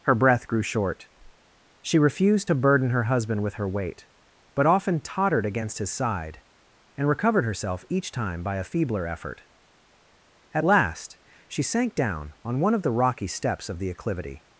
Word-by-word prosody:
Her 135 - +4
breath 125 +1 +5
grew 115 -2 0
short. 100 -5 -3 0.7
She - - +2
refused 195 +7 +4
to 175 - +3
burden 140 -1 +4
her 120 -1 +1
husband 115 -3 0
with 105 -1 -3
her 100 -2 -4
weight, 95 -2 -6 0.5
but 140 +1 +3
often 180 -1 +4
tottered 190 - 0
against 110 +1 -4
his 105 -4 -2
side, 90 - -3 0.6
and 140 +1 0
recovered 205 - +3
herself 90 -4 -4
each 185 +1 -2
time 95 -9 -5
by 100 +2 -3
a 95 - -4
feebler 110 - -2
effort. 85 -1 -9 1.1
At - - +1
last, - - +3 0.3
she - - -3
sank 235 - 0
down 80 - -3
on 120 +4 -3
one 205 +7 +3
of 225 - 0
the 150 - 0
rocky 120 -4 +1
steps - - -3
of - - -7
the 95 0 -4
acclivity. 90 - -7
120 Hz, 175 wpm, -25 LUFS, 100-150 Hz, 1.1 s, breath